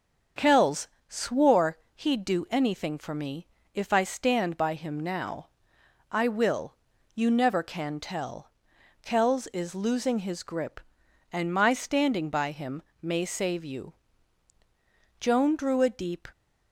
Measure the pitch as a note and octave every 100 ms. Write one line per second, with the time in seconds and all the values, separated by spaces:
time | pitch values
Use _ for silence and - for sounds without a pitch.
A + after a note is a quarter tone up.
0 | _ _ _ - D4 C#4 D#3 D3 - _
1 | _ - - B3 D4 G3+ D#3+ - _ _
2 | D#4 B3+ F#3+ F3+ - B3+ B3+ - E3 D3+
3 | - D3+ C#3+ D3 - _ _ - G3 G3
4 | F#3 - B3+ B3 F3+ E3 D#3 D#3+ D#3+ D3+
5 | D#3+ F#3 C3+ - - _ _ _ _ _
6 | _ G#3+ A#3+ G#3+ G#3+ A#2+ D#2+ _ _ _
7 | _ - A#3 A#3 B3+ F3+ E3+ F3 D3 D3+
8 | - F3 C3 - - _ _ _ - _
9 | - A3+ A#3 C4 - F#3 F3 F#3 G#3 B3
10 | B3+ A#3 F#3+ F3 - E3 C#3+ - - _
11 | _ _ _ F3 E3+ F#3 G#3+ B3+ - C#4+
12 | C#4+ G#3 D#3 D3 C#3+ D3+ C#3 C#3+ _ _
13 | E3 E3+ F3 - F#3 F3 D#3+ C3 - _
14 | _ _ _ _ _ _ _ _ _ _
15 | _ _ A#3+ A#3+ C#4+ D4+ C4+ C4 B3+ -
16 | F3+ F3 - _ _ _ _